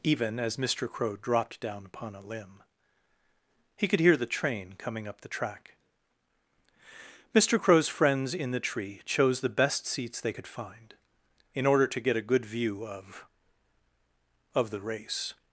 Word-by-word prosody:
Even 120 Hz, -7 st, +1 dB
as 115 Hz, -2 st, -2 dB
Mister 130 Hz, -2 st, -1 dB
Crow 110 Hz, -4 st, -4 dB
dropped 115 Hz, +3 st, -1 dB
down 105 Hz, -4 st, -8 dB
upon 105 Hz, +2 st, -12 dB
a 100 Hz, 0 st, -17 dB
limb, 105 Hz, -2 st, -12 dB, 1.1 s
he 205 Hz, -, +1 dB
could -, -, +2 dB
hear 170 Hz, 0 st, +8 dB
the 120 Hz, -, -2 dB
train 105 Hz, -10 st, -3 dB
coming 110 Hz, -3 st, -7 dB
up 100 Hz, -, -12 dB
the -, -, -15 dB
track. -, -, -7 dB, 1.6 s
Mister 220 Hz, +1 st, +7 dB
Crow's 165 Hz, -6 st, +7 dB
friends 135 Hz, -3 st, +2 dB
in 155 Hz, -8 st, -4 dB
the 125 Hz, 0 st, -2 dB
tree 100 Hz, -4 st, -5 dB
chose 130 Hz, -2 st, +3 dB
the 130 Hz, -, 0 dB
best 130 Hz, +3 st, +2 dB
seats 120 Hz, -3 st, -4 dB
they 115 Hz, -, -3 dB
could -, -, -13 dB
find, 110 Hz, -1 st, -13 dB, 0.6 s
in 135 Hz, 0 st, -1 dB
order 140 Hz, 0 st, +6 dB
to 130 Hz, -, -4 dB
get 125 Hz, 0 st, +1 dB
a 115 Hz, -, 0 dB
good 125 Hz, +3 st, +1 dB
view 110 Hz, -1 st, -4 dB
of 100 Hz, -1 st, -13 dB, 1.3 s
of 115 Hz, -3 st, +1 dB
the 105 Hz, -2 st, -7 dB
race. 110 Hz, +1 st, -5 dB
115 Hz, 160 wpm, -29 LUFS, 105-130 Hz, 1.6 s, hear